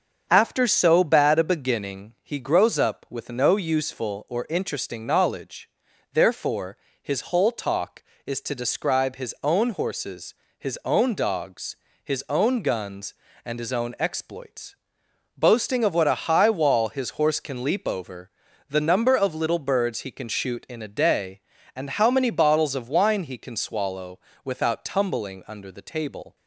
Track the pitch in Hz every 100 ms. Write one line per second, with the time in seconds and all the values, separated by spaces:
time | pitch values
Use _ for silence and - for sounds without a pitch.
0 | _ _ _ 185 226 - 247 - 170 175
1 | 165 151 147 156 160 170 127 117 98 98
2 | 104 _ _ 143 120 170 220 151 117 -
3 | _ 120 - 120 143 208 165 156 - -
4 | 110 101 - 120 - 170 196 143 - 113
5 | 113 165 170 95 87 - - _ _ _
6 | _ 156 196 233 143 110 92 101 _ _
7 | - 135 - 175 208 - 143 107 87 -
8 | _ _ - 139 - 123 123 - 147 131
9 | 135 127 123 - 143 175 240 185 123 -
10 | 104 92 - _ _ _ 135 120 123 160
11 | 254 165 110 92 90 95 - - _ _
12 | - 131 - 151 226 254 151 113 101 98
13 | - _ _ - - 120 117 123 120 -
14 | 170 - - 95 92 - - _ _ _
15 | _ _ _ - 160 233 - 254 220 165
16 | 151 127 - 165 214 190 147 120 110 143
17 | 123 - 151 151 - 127 131 190 123 95
18 | 87 90 92 _ _ _ _ 147 151 190
19 | 233 254 196 156 160 170 139 131 120 113
20 | 135 - 120 - 131 120 - 120 107 107
21 | 160 123 95 95 _ _ - - 139 -
22 | 226 262 254 160 151 156 151 131 117 156
23 | 208 214 143 127 - 113 - 110 98 95
24 | 92 92 _ _ 135 127 127 110 - 190
25 | 202 135 98 95 - 107 95 95 - 160
26 | 147 92 - _